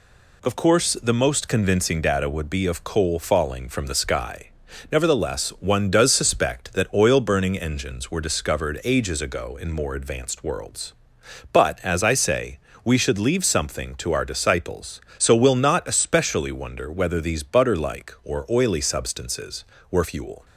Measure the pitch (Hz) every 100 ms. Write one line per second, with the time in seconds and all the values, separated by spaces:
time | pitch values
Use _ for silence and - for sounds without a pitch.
0 | _ _ _ - 127 - 165 170 - -
1 | 117 120 135 147 - 117 95 92 - 82
2 | 78 71 71 76 76 95 92 82 - 110
3 | 92 85 - 98 71 65 62 - 69 67
4 | - 76 57 - - - - - - 156
5 | 165 131 78 67 - - 92 101 101 104
6 | 135 - 147 - 67 60 - - 92 101
7 | 110 135 104 98 92 95 82 73 71 64
8 | - 82 78 - - 76 76 76 117 131
9 | 107 78 73 67 58 - 82 78 69 67
10 | 67 65 60 - 78 57 52 - - _
11 | _ _ - - - - 82 - 92 90
12 | 110 131 - 64 60 65 _ - 117 123
13 | - 98 113 190 180 95 76 - 64 65
14 | 85 71 65 - 110 90 - - - -
15 | - - - 117 131 127 139 160 - -
16 | - 165 147 98 69 65 64 62 69 87
17 | 90 82 80 80 71 123 123 90 71 58
18 | - - - 73 71 120 123 80 - 69
19 | 64 - 60 - 50 - - - - 90
20 | 85 71 60 - -